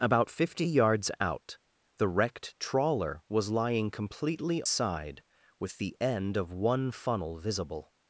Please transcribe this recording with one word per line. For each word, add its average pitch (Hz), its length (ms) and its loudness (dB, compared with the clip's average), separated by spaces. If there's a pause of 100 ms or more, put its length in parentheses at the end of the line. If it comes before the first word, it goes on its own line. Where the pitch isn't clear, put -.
About 117 300 4
fifty - 360 -2
yards 110 540 4
out, - 380 -4 (400)
the 107 100 2
wrecked 98 500 0
trawler 117 720 0
was 104 240 0
lying 113 400 0
completely 156 760 -4
side, 78 560 -2 (360)
with - 200 -6
the 95 200 -4
end 104 380 0
of 90 160 -2
one 123 380 0
funnel 85 460 -4
visible. 82 540 -4 (180)